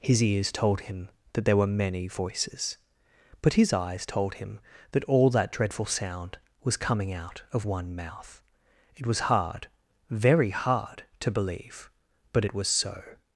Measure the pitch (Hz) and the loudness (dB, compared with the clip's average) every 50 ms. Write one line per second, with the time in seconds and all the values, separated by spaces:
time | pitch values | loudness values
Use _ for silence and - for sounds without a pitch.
0 | - - 127 113 117 107 101 98 98 - - - 113 104 101 98 - - 98 92 | 4 4 4 4 4 4 2 2 0 -2 -2 0 2 2 2 0 -2 -10 -10 -10
1 | 90 - _ _ _ _ - 120 104 107 104 101 101 98 101 104 101 95 92 90 | -12 -14 _ _ _ _ -6 0 2 4 4 4 4 2 2 0 0 0 -2 -4
2 | 90 92 - - 92 90 - - - - - - - - - _ _ _ _ _ | -6 -6 -6 -6 -6 -6 -4 -6 -6 -6 -6 -8 -8 -8 -8 _ _ _ _ _
3 | _ _ _ _ _ _ - _ - 156 - 214 226 - - 92 90 90 90 92 | _ _ _ _ _ _ -18 _ 0 2 6 6 4 4 2 -2 -2 -4 -8 -8
4 | - - - 107 98 95 - - 104 101 104 104 _ - - - - _ - 139 | -10 -4 -2 -2 -2 -2 -4 -8 -12 -12 -12 -14 _ -20 -20 -20 -20 _ -4 -4
5 | - - 135 127 131 131 123 113 92 - - - 113 98 - - 107 - - - | 0 4 6 6 6 6 6 4 0 0 -2 -2 -2 -2 0 -4 -4 -4 -2 -4
6 | 104 92 90 90 87 92 - - _ _ _ _ - 135 - - - - 123 107 | -4 -6 -6 -8 -10 -12 -14 -18 _ _ _ _ -4 -4 -2 -2 0 0 0 0
7 | 98 95 92 87 82 80 - - - _ - 117 104 104 98 90 87 90 87 87 | 0 -4 -6 -8 -8 -12 -14 -16 -14 _ -4 -4 -2 -2 -4 -4 -4 -6 -8 -8
8 | 85 82 80 - - - - - _ _ _ _ _ _ _ _ _ _ _ - | -8 -10 -12 -14 -16 -18 -20 -20 _ _ _ _ _ _ _ _ _ _ _ -6
9 | 123 117 113 - - - 123 104 85 82 - - - - _ _ _ _ _ _ | -2 -2 -2 0 2 2 2 2 2 -2 -6 -10 -12 -16 _ _ _ _ _ _
10 | _ _ 117 107 110 123 151 170 127 101 95 - - 127 127 113 104 - - - | _ _ -4 4 6 6 6 6 4 2 -2 -2 0 0 0 0 0 -6 -14 -18
11 | - _ - _ - 123 101 110 98 92 87 - - - - - - - _ _ | -20 _ -14 _ -2 0 0 0 -2 -2 -4 -8 -10 -16 -18 -18 -20 -20 _ _
12 | _ _ _ _ _ _ - 120 104 101 - 98 98 - - - - 98 95 92 | _ _ _ _ _ _ 0 2 2 2 -2 -2 -2 0 0 0 0 -2 -6 -12
13 | - - - _ _ _ _ | -16 -18 -20 _ _ _ _